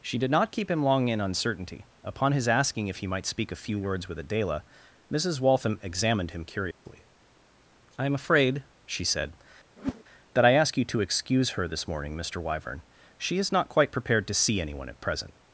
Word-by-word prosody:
She 125 - -4
did 130 +2 0
not 210 +9 +4
keep 210 -4 -4
him 165 -4 +1
long 135 -2 +4
in 115 -3 0
uncertainty. 95 0 -3 0.2
Upon 135 +1 0
his 135 -4 +1
asking 115 -3 +3
if 95 - -6
he 100 - -6
might 95 0 -4
speak 115 - -3
a - - -10
few 105 -3 -3
words 95 -2 -4
with 85 - -8
Adela, 105 +3 -3 0.5
Missus 155 0 0
Waltham 130 -4 +3
examined 95 0 0
him 85 -1 -9
curiously. - - -8 0.9
'I 135 - -1
am 140 - +1
afraid,' 140 -1 +4 0.2
she - - -4
said, - - +1 1.0
'that 125 -1 +6
I 120 - +10
ask 150 0 +5
you 130 - +3
to 120 -2 -1
excuse 130 +6 +2
her 90 -3 -2
this 80 -1 -4
morning, 75 -2 -6
Mister 85 +1 -6
Wyvern. 80 -3 -6 0.3
She 175 - -1
is 200 -1 +1
not 185 -2 +2
quite 150 -4 +4
prepared 115 -4 +1
to 105 - -4
see 100 0 +4
anyone 70 -5 -8
at 65 - -21
present. - - -4
115 Hz, 195 wpm, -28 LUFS, 90-135 Hz, 1.0 s, I